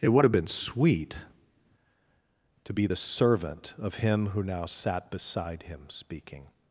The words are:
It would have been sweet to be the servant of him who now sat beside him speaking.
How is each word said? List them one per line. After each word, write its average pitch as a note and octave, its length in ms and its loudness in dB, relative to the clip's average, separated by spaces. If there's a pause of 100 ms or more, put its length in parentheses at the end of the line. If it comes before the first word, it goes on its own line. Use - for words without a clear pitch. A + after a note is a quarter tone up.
It - 80 4
would C3+ 160 6
have A#2+ 60 6
been F2 160 2
sweet A#2 720 0 (1400)
to - 100 -8
be G2+ 160 2
the G2+ 100 0
servant E2+ 840 0
of G#2 160 -6
him G#2+ 320 2
who G2 160 -2
now F2+ 240 -4
sat - 440 -4
beside E2+ 520 -6
him C#2+ 260 -16
speaking. C#2+ 600 -12 (220)